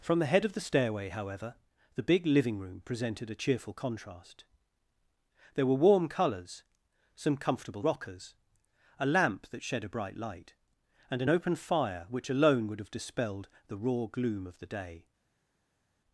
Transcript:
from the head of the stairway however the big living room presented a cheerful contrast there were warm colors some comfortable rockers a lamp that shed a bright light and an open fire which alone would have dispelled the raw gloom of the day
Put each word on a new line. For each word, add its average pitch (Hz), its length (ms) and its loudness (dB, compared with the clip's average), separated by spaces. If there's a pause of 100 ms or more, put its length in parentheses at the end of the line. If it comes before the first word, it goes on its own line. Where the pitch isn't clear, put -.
from 170 160 2
the 156 120 0
head 196 160 4
of 202 80 -2
the - 140 -8
stairway 107 420 0
however 101 440 -8 (400)
the - 80 -4
big 175 240 4
living 139 320 4
room 95 260 -10
presented 117 460 -4
a 110 60 -8
cheerful 120 360 -2
contrast 104 760 -10 (1080)
there 135 140 2
were 135 180 4
warm 190 240 8
colors 107 540 -2 (500)
some 147 240 0
comfortable 117 460 -4
rockers 101 560 -4 (640)
a 135 60 2
lamp 147 420 2
that - 160 -12
shed 117 180 -4
a 104 60 -8
bright 98 280 -6
light 104 380 -10 (560)
and 127 100 -2
an 135 100 2
open 175 260 2
fire 104 560 -2
which 123 180 -6
alone 135 380 6
would 104 120 -6
have 104 120 -12
dispelled 104 580 -6 (200)
the 107 80 -8
raw 120 280 -2
gloom 107 400 -4
of 87 140 -16
the - 80 -12
day 87 400 -10 (1080)